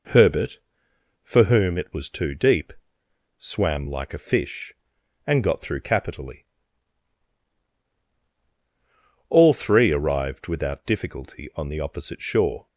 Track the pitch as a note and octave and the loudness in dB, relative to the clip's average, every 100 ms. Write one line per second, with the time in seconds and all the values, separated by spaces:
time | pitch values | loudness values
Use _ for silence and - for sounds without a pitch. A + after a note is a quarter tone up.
0 | - B2 F#2+ D2 - - _ _ _ _ | 4 6 6 2 -6 -10 _ _ _ _
1 | _ _ _ B2 G2 A#2 F#2+ F2 - D#2 | _ _ _ 2 4 4 2 -4 -6 -10
2 | - - D#2+ C#2 C3 F#2 - - _ _ | -10 -6 -6 0 0 0 -4 -20 _ _
3 | _ _ _ _ - - F2+ D2 C#2+ C#2 | _ _ _ _ -6 -2 -2 -2 -6 -8
4 | C#2 - - A#2 B1+ - - _ _ _ | -8 -12 -2 -2 -2 -12 -18 _ _ _
5 | _ _ - C#3+ F#2 D2+ - C#2 - G#2+ | _ _ -2 0 0 -2 -6 -8 -2 -2
6 | - - C2+ - _ _ _ _ _ _ | -2 -12 -14 -16 _ _ _ _ _ _
7 | _ _ _ _ _ _ _ _ _ _ | _ _ _ _ _ _ _ _ _ _
8 | _ _ _ _ _ _ _ _ _ _ | _ _ _ _ _ _ _ _ _ _
9 | _ _ _ E3 E3 C#3+ - G#2+ A2+ D2 | _ _ _ 6 6 4 4 4 4 2
10 | D2 C#2+ C2+ C2+ - E2 C#2+ C#2+ - G#2+ | 0 -2 -4 -8 -8 -4 -4 -6 -4 -4
11 | - C2+ C2 - C2+ - D2 D2+ C#2+ - | -4 -10 -14 -16 -12 -8 -6 -6 -6 -8
12 | - - - A2+ F2 A1+ _ | -12 -12 -2 0 0 -4 _